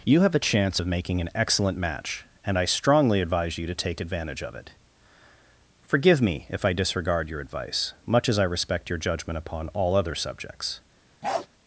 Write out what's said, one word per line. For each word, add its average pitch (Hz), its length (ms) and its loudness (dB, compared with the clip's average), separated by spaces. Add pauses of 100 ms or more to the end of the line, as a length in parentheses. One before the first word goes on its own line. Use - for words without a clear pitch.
You 147 180 6
have 190 120 4
a 151 60 4
chance 98 420 2
of 87 80 0
making 90 320 0
an 85 160 -2
excellent 101 420 0
match, - 480 -6 (220)
and 98 100 0
I 90 100 2
strongly 135 540 4
advise 85 380 -2
you 85 80 -6
to 87 80 -4
take 85 260 -6
advantage 80 440 -6
of 57 100 -10
it."" - 200 -16 (1080)
Forgive 151 400 4
me 82 280 0
if - 140 -4
I 98 80 4
disregard 85 560 -2
your 78 120 -8
advice, - 540 -8 (120)
much 117 220 2
as 107 100 2
I 101 60 4
respect 87 460 -2
your 87 80 -2
judgment 82 400 -4
upon 80 320 -8
all 95 260 0
other 87 180 2
subjects." - 680 -8 (840)